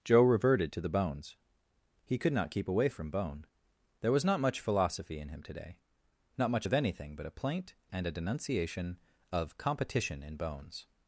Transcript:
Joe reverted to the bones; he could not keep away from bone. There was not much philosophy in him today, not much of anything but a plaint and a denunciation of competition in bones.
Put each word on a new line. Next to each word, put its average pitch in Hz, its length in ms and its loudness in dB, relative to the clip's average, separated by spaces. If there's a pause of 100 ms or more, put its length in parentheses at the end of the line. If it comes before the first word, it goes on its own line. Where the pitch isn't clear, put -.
Joe 117 180 8
reverted 123 520 6
to - 80 -4
the 85 80 -2
bones; 80 460 0 (680)
he 131 140 -2
could 151 160 0
not 95 180 0
keep 98 160 -2
away 110 220 2
from 78 220 -6
bone. 76 340 -4 (560)
There 113 100 2
was 139 140 2
not 190 140 2
much 131 200 0
philosophy 92 600 0
in 73 100 -10
him 76 140 -12
today, 78 360 -12 (580)
not 120 140 0
much 117 160 -2
of 95 80 2
anything 85 420 0
but 76 120 -8
a 76 40 -8
plaint 170 440 -6 (160)
and 92 160 -2
a 85 40 0
denunciation 87 880 -4 (320)
of 82 260 -4
competition 143 680 -2
in 76 140 -10
bones. 73 500 -8 (200)